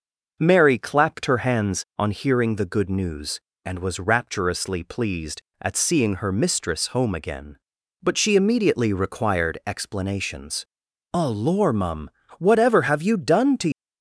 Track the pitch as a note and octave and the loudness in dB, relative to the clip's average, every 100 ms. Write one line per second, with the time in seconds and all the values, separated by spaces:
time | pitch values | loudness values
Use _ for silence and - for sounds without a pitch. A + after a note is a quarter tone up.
0 | _ _ _ _ D#3+ F#3 D3+ A#2+ - C#3+ | _ _ _ _ 4 6 6 4 0 2
1 | D#3 - - B2 B2 A#2+ G#2 F2+ - - | 2 0 0 0 2 0 0 -2 -6 -2
2 | G#2 G2 C#3 B2 A#2 G#2+ F#2+ A2 F#2 F#2+ | -2 0 0 2 2 0 -2 0 0 -2
3 | F2+ D2+ D2 - _ _ - F2+ F#2 F2+ | -2 -6 -10 -10 _ _ -10 -6 -6 -4
4 | F#2 A#2 - - F2+ F2 - F2+ D#2 - | 2 2 0 -2 -2 -2 -4 -6 -6 -4
5 | A2+ E2+ D#2 - _ _ G2 - - E3 | -4 -4 -8 -12 _ _ -6 -4 0 2
6 | A2 F#2 G2+ F#2+ F3 - - D#2+ - B2 | 2 0 -2 -2 -2 -2 -4 -6 -4 -2
7 | B2 E2+ E2 C#2 D2 D2 _ _ _ _ | -2 -2 -6 -10 -12 -20 _ _ _ _
8 | F3+ - A3 G3+ G3+ A#3+ F#3 - A2+ F#2 | -4 0 2 4 4 2 2 2 0 0
9 | F#2+ - A2 F2+ E2 D2+ - F#2+ - G2+ | -2 -2 -2 0 -2 -4 -8 -8 -8 -6
10 | F#2+ G2 - C#2+ C#2 - - _ _ _ | -4 -4 -6 -10 -10 -12 -12 _ _ _
11 | _ F3+ D3+ G#2 B2 F#3+ F#3+ G#2+ F2 D#2+ | _ -2 -2 -2 0 2 2 0 -2 -4
12 | D2 _ _ - F3 A3 A#3+ G#3+ C3 D3 | -10 _ _ -2 2 4 6 4 2 -2
13 | F3 A3 B2 F3 C4+ C4+ E3+ - _ _ | 0 -2 2 4 4 2 -2 -4 _ _